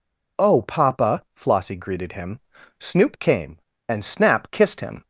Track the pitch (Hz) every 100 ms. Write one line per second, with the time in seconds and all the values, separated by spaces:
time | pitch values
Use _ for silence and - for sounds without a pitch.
0 | _ _ _ - 202 147 - - 139 -
1 | 110 165 _ _ 135 101 - 95 101 90
2 | 90 90 87 113 _ _ - _ - 175
3 | 254 - - 117 73 87 _ _ - 107
4 | 101 - 208 110 - - 208 - - 104